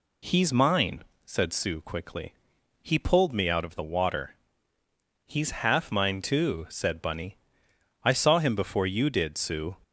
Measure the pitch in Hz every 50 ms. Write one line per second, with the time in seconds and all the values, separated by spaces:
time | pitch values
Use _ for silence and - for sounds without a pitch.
0 | _ _ _ _ - - - 180 185 156 127 123 135 151 180 175 107 80 - -
1 | - - _ _ _ - - - 92 82 - - - 101 82 78 - - - 85
2 | - - - 85 80 - _ _ _ _ _ _ _ _ _ _ _ - 160 151
3 | _ - 175 180 190 165 123 101 92 85 85 85 82 85 - - 78 78 82 90
4 | 92 90 - 71 67 - - _ _ _ _ _ _ _ _ _ _ _ _ _
5 | _ _ _ _ _ _ - 147 151 151 - - - 113 123 160 - - 107 101
6 | 98 98 95 98 92 - 135 147 170 151 92 80 80 - - - - 90 80 80
7 | - 85 80 80 82 95 - _ _ _ _ _ _ _ _ _ _ _ _ _
8 | - 123 131 - - 151 160 170 156 135 110 98 95 - - 107 95 95 95 110
9 | 135 147 120 95 82 76 73 - - - 82 78 78 82 95 - _ _